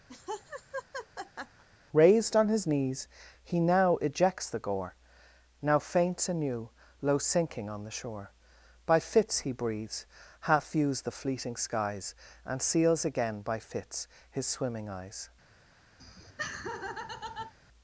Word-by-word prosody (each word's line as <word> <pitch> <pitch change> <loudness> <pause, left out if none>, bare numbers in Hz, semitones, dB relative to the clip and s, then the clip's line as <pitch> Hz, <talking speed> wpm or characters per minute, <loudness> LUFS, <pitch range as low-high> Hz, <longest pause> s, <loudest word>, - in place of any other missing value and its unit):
Raised 205 +9 +8
on 220 0 +7
his 215 -1 +2
knees, 135 -3 -1 0.3
he 175 - -2
now 180 +1 +5
ejects 175 +6 +1
the 115 - -5
gore; 95 -3 -4 0.7
Now 150 0 +5
faints 180 +4 +1
anew, 135 -10 -3 0.3
low 140 0 +3
sinking 145 - +1
on 105 -1 -8
the 110 - -12
shore; 105 - -9 0.5
By 165 0 +6
fits 220 +5 +3
he 135 - -4
breathes, 110 -3 -5 0.4
half 155 -2 +3
views 145 -5 +1
the 120 - -5
fleeting 130 -3 -5
skies, 105 -5 -2 0.3
And 130 0 -5
seals 165 -1 +4
again, 115 -8 -2
by 110 +1 -3
fits, - - -7 0.2
his 135 -1 -4
swimming 115 -7 -2
eyes. 95 +1 -10
135 Hz, 115 wpm, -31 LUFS, 110-165 Hz, 0.7 s, Raised